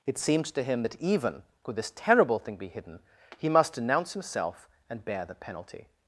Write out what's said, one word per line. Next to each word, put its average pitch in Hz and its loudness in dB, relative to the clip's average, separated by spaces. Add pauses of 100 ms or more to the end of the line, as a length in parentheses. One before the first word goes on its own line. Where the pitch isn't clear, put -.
It 131 -2
seemed 156 2
to - -4
him 120 0
that 113 -4
even 139 0 (200)
could 117 -8
this 110 -6
terrible 175 6
thing 107 -8
be 92 -10
hidden - -12 (380)
he 156 -2
must 156 6
denounce 135 0
himself 92 -6 (200)
and 113 -10
bear 98 -4
the 90 -12
penalty. - -14 (180)